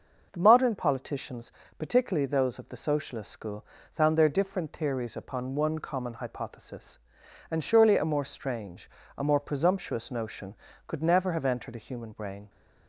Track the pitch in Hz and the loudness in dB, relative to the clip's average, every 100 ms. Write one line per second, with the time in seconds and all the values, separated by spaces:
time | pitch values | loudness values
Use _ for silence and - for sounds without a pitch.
0 | _ _ _ 175 196 240 247 208 165 135 | _ _ _ 4 8 8 6 2 0 0
1 | - 139 - 120 - - - _ 151 247 | -4 -6 -6 -8 -12 -18 -20 _ 2 2
2 | 247 170 135 139 131 117 113 - - 147 | 2 0 2 2 2 -2 -10 -6 0 0
3 | - 117 101 - 110 104 - - - - | 0 -8 -8 -8 -8 -8 -12 -20 -16 0
4 | 156 156 156 151 196 190 160 - 147 131 | 2 6 4 4 0 -4 -6 -4 -2 -2
5 | 120 120 - 127 127 139 151 156 - 139 | -4 -6 -6 -6 -4 0 0 -2 -4 -6
6 | 123 117 120 - 110 - - 98 - - | -6 -6 -10 -6 -8 -8 -12 -10 -12 -18
7 | _ _ - - - 160 - 226 226 202 | _ _ -20 -20 -6 -2 4 6 6 6
8 | 160 147 139 - 139 117 101 87 - - | 2 0 -2 -4 -4 -4 -6 -12 -18 -20
9 | - - 147 147 - 143 165 190 - 117 | -20 -4 0 0 0 2 2 2 -2 -4
10 | - 120 110 - 98 - - - - 139 | -2 -4 -4 -6 -10 -12 -20 -20 -8 -2
11 | 160 180 185 165 131 123 - 113 - 123 | 2 2 2 0 0 0 -4 -12 -8 -8
12 | 110 107 104 101 101 _ _ _ | -8 -8 -8 -8 -14 _ _ _